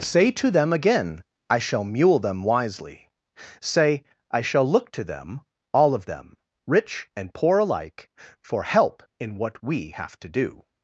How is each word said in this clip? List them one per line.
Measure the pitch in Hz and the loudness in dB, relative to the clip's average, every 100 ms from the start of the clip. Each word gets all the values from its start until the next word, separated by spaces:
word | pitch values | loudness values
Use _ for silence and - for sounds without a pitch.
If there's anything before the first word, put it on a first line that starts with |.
"Say | - 170 226 | 2 4 4
to | 254 269 | 2 2
them | 175 151 | 2 2
again | 170 185 233 90 80 - _ _ | 2 2 2 -2 -8 -16 _ _
I | 120 | -2
shall | - 117 | 0 -2
mule | 101 113 180 151 | -2 4 4 4
them | 101 95 | 0 -2
wisely. | 98 120 117 95 76 - _ _ _ _ - - | 0 0 -2 -8 -16 -18 _ _ _ _ -20 -14
Say | - 170 151 143 _ _ _ | -2 2 2 0 _ _ _
I | 120 | -4
shall | 120 143 | 0 0
look | 135 214 247 | 4 2 0
to | - | -10
them | 85 71 69 127 _ _ _ | -8 -10 -12 -14 _ _ _
all | 135 151 | 2 2
of | 123 | 2
them, | 98 73 65 _ _ _ | -6 -12 -14 _ _ _
rich | - 180 - - - | 0 0 0 -14 -12
and | - 92 | -12 -12
poor | - 160 196 | -2 0 2
alike | 208 92 80 - - _ - _ | 0 -2 -6 -16 -20 _ -20 _
for | - 110 | -6 -6
help | 85 208 175 - _ _ | 0 2 2 -2 _ _
in | 113 101 | -10 -6
what | 113 - | -8 -6
we | 117 156 78 | -6 -6 -6
have | - 80 - | -12 -14 -14
to | 90 | -6
do. | 123 123 - _ _ | -4 -4 -6 _ _